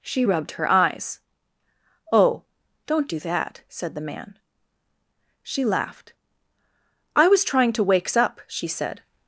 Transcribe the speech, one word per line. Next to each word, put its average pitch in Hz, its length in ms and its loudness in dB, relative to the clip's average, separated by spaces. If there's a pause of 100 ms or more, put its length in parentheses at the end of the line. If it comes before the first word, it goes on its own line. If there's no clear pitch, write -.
She - 240 -2
rubbed 185 280 0
her - 180 -4
eyes. - 500 0 (920)
"Oh! 190 320 4 (440)
don't 302 200 0
do 160 120 -6
that," - 500 -6
said 151 260 -8
the 151 60 -6
man. - 380 -10 (1040)
She - 220 -4
laughed. - 480 -4 (1000)
"I 311 120 6
was 392 160 4
trying 247 300 2
to 220 100 -2
wakes 185 320 0
up," - 320 0
she - 200 -8
said. - 340 -8 (260)